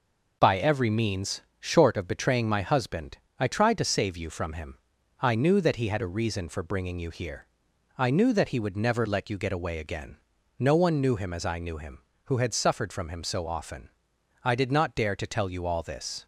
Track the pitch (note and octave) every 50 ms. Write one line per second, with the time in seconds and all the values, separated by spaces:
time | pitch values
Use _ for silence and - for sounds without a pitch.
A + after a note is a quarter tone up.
0 | _ _ _ _ _ _ _ _ - A2 G2 F#2+ F2+ D3+ D3+ C3 B2+ A2 G#2+ A2+
1 | A#2 G#2 F#2+ F#2 G2 - - - _ _ _ _ - - - F3 D#3 A#2 - G#2+
2 | F2+ - A2 - - C#3+ B2+ B2 A2+ G#2+ G#2+ G2+ F#2 - D3+ C3+ G#2+ - - E2+
3 | D2+ C2+ - _ _ _ _ _ C3 B2 - - G#3 A3+ A#3 - C#3+ - - -
4 | A#2 G2 F2 F2 E2 D#2 - - F#2+ E2 D#2 D#2+ E2 C#2 C2+ _ _ _ _ _
5 | _ _ _ _ - B2+ A#2 A2 C3 E3+ G3 G#3 D#3+ D#3 - A2 A#2+ G2 G#2 G#2+
6 | - F2 F2 A2 A#2 A2 - G#2+ F2 D#2+ - - F2 - G#2 F#2+ F#2 F2+ F2 F2
7 | E2+ E2 - - F#2 D#2 C#2 - - _ _ _ _ _ _ _ _ _ _ -
8 | C3 B2 C3+ F3 A3+ C4 A#3+ G3 D#3 - - B2 G#2 G#2 F2 G2+ G#2+ A#2+ A#2 A#2+
9 | A2+ G#2+ G2+ G2 - - G#2+ F#2+ - F#2+ F#2 F2 F2 F2 E2+ D#2+ D2+ - F2 D#2
10 | C#2+ - D#2 _ _ _ _ _ _ _ _ _ A#2+ C3+ D3+ E3 F3+ F3 D#3+ C#3+
11 | C3+ C3 B2 E2+ G#2 F#2 E2+ E2+ - F#2 E2+ E2+ E2+ E2+ D#2+ D#2 D2+ C#2+ C2+ -
12 | _ _ _ _ _ - C#3 A#2 B2+ A#2 - - - F3 - - A#2+ F2+ - -
13 | F2+ D2+ F2+ E2+ D#2 - - F#2+ E2+ E2 E2+ D#2+ - - E2+ - - - _ _
14 | _ _ _ _ _ _ _ _ - B2+ B2 A#2+ C3+ B2 C3+ D3+ D#3+ B2 _ -
15 | A2+ G#2 G2 - - - - A#2 G2+ F#2+ F2+ F2+ F2 F2 E2+ E2 E2 - C#2 -
16 | - - - - -